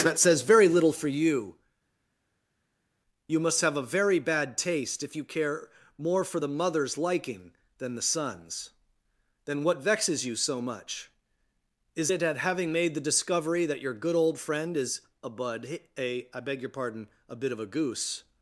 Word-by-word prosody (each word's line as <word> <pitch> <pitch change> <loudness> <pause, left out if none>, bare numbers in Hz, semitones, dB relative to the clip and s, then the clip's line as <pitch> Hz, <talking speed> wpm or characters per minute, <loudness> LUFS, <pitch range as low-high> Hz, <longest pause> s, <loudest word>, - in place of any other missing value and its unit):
"That 165 -1 +3
says 170 -3 +8
very 220 -2 +9
little 165 -3 +5
for 155 0 -4
you. 140 - 0 1.7
You 160 0 +2
must 165 0 +3
have 155 -3 +2
a 145 - -1
very 185 +6 +3
bad 150 -8 -1
taste 150 -5 -1
if 145 +1 -12
you 150 - -6
care 150 +1 -4 0.3
more 175 +5 0
for 175 -3 -4
the 145 -3 -2
mother's 155 -2 -1
liking 130 - -3 0.2
than 125 -1 -7
the 115 - -9
son's. 85 - -2 0.7
Then 145 0 -4
what 175 +3 +1
vexes 210 -10 +2
you 120 -2 -5
so 125 +3 0
much? 120 -7 -8 0.8
Is 160 +1 0
it 185 -2 +1
at 160 -3 +1
having 185 -2 0
made 165 -1 +1
the 155 - -3
discovery 170 +3 +2
that 145 -2 -3
your 130 -2 -5
good 165 +10 -3
old 160 -1 +3
friend 155 +2 -4
is 130 -4 -2 0.2
a 130 - -8
bud 125 +6 -7 0.2
a 125 -1 -4
I 125 - -9
beg 135 +1 -6
your 135 - -7
pardon 110 -5 -7 0.2
a - - -13
bit 130 +2 -4
of 120 - -6
a 110 - -7
goose? 95 - -3
150 Hz, 180 wpm, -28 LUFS, 130-170 Hz, 1.7 s, very